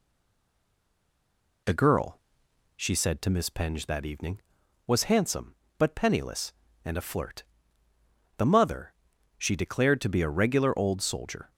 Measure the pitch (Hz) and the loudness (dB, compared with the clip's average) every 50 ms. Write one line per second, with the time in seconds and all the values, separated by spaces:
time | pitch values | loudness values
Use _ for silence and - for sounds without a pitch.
0 | _ _ _ _ _ _ _ _ _ _ _ _ _ _ _ _ _ _ _ _ | _ _ _ _ _ _ _ _ _ _ _ _ _ _ _ _ _ _ _ _
1 | _ _ _ _ _ _ _ _ _ _ _ _ _ - 90 - 135 151 135 80 | _ _ _ _ _ _ _ _ _ _ _ _ _ -2 0 4 4 4 4 4
2 | - - - _ _ _ _ _ _ _ _ _ _ _ _ - - - 92 - | 2 -2 -8 _ _ _ _ _ _ _ _ _ _ _ _ -8 -4 -2 0 0
3 | - 92 80 73 - 95 92 87 82 - _ - 85 80 80 78 - - 78 73 | 0 0 -2 0 0 0 0 0 0 -4 _ -4 -4 -4 -4 -6 -4 -4 -4 -4
4 | 71 76 73 - 80 80 98 - _ _ _ _ _ _ _ _ _ - 120 117 | -4 -6 -8 -6 -6 -6 -6 -8 _ _ _ _ _ _ _ _ _ 0 0 0
5 | - - 214 226 170 - - 69 60 - _ _ _ _ _ _ 208 - _ - | 2 2 2 2 2 0 -4 -8 -8 -10 _ _ _ _ _ _ 0 0 _ 0
6 | - 226 180 90 67 60 52 - - - _ _ _ _ _ _ _ 82 82 87 | 0 2 2 0 -2 -6 -8 -8 -10 -10 _ _ _ _ _ _ _ -6 -4 -4
7 | - - - 95 67 - - - - _ _ _ _ _ _ _ _ _ _ _ | -6 -4 -6 -6 -6 -6 -10 -18 -20 _ _ _ _ _ _ _ _ _ _ _
8 | _ _ _ _ _ _ _ - 107 160 196 226 220 127 67 64 - - _ _ | _ _ _ _ _ _ _ 0 2 4 6 6 4 4 0 -10 -12 -18 _ _
9 | _ _ _ _ _ _ _ _ - - 101 82 92 - - - 123 139 143 131 | _ _ _ _ _ _ _ _ -2 -2 0 -2 -2 -4 0 0 2 2 2 2
10 | - 107 90 92 82 78 76 85 107 120 131 139 135 135 - - 101 98 95 92 | 0 0 2 2 0 2 2 2 2 2 2 2 2 2 2 2 0 0 0 -2
11 | - - - 71 60 - - - - _ _ | -4 -4 -4 -6 -8 -10 -12 -14 -14 _ _